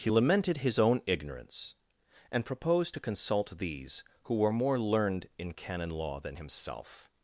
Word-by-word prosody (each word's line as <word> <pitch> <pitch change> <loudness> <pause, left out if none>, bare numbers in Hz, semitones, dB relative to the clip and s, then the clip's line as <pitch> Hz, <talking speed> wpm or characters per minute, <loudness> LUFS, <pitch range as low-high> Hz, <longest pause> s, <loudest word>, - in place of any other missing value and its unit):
He - - +1
lamented 160 - +5
his 130 -5 +2
own 120 +3 +6
ignorance, 75 -8 -2 0.6
and 120 -2 0
proposed 170 +6 +1
to - - -6
consult 105 -1 0
these 75 -9 -5 0.2
who 120 - -1
were 105 0 +4
more 130 +3 +2
learned 105 -4 +1
in 85 0 -7
canon 85 0 -6
law 80 -3 -5
than - - -9
himself. - - -5
105 Hz, 160 wpm, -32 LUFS, 85-125 Hz, 0.6 s, own